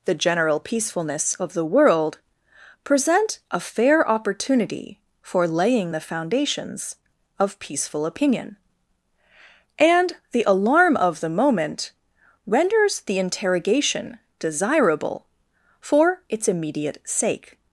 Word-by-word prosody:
The 185 - 0
general 160 -2 +1
peacefulness 175 -10 -2
of 180 -2 -7
the 165 -1 -2
world 160 - +3 0.6
present 330 +10 +2
a - - -2
fair 295 +7 +3
opportunity 220 0 -2 0.2
for 180 -2 0
laying 180 +2 0
the 155 - -4
foundations 165 - -4 0.4
of 195 0 -1
peaceful 150 +2 -4
opinion; 230 - -2 1.2
and 350 +3 +4 0.2
the 235 -3 +1
alarm 245 - +5
of 175 -3 0
the 165 - -4
moment 275 - 0 0.6
renders 420 +4 +2
the 200 -3 -3
interrogation 190 - -1 0.2
desirable 200 - 0 0.5
for 350 +5 +2
its 220 0 -3
immediate 150 -5 -3
sake. - - -2
205 Hz, 105 wpm, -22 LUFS, -, 1.2 s, alarm